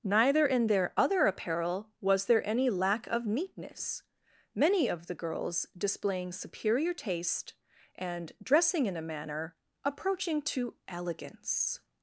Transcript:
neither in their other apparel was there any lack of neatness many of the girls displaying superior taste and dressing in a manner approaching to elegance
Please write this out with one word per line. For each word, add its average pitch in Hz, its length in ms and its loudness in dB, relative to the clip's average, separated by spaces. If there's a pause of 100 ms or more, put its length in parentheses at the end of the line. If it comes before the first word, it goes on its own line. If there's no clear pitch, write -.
neither 254 440 4
in 240 200 2
their 196 300 2
other 330 300 4
apparel 175 720 -2
was 196 260 2
there 233 220 4
any 247 220 2
lack 196 380 0
of 240 200 -2
neatness - 720 -4 (540)
many 330 320 4
of 170 180 -2
the - 80 -6
girls 165 540 -4 (100)
displaying 185 540 -2
superior 247 640 -2
taste 180 600 -4 (440)
and 175 340 -4 (100)
dressing 311 440 4
in 185 100 0
a 165 60 -2
manner 160 560 -6 (260)
approaching 320 600 -2
to - 320 -2 (120)
elegance - 920 -6 (220)